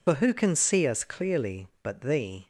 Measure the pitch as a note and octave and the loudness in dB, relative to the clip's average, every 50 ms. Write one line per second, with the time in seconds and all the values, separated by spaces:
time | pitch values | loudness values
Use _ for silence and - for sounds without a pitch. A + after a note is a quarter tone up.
0 | _ F3+ D#3+ C3+ G#3 B3+ A#3+ - A3 G3 E3 - - - - F#3+ E3 C3 A2+ - | _ 2 2 4 2 0 2 2 2 2 2 2 2 2 2 2 2 2 0 -2
1 | - _ - - F3 F#3+ F3+ D3+ A#2 G2 F#2 F#2+ F#2 - _ _ _ A2+ G2+ F#2+ | -6 _ -8 -6 -2 -2 0 0 -2 -2 -6 -8 -12 -16 _ _ _ -8 -8 -6
2 | - C3 D3+ D3 A2+ F#2+ F#2+ F#2 F#2+ | -2 -2 0 0 -2 -4 -10 -12 -14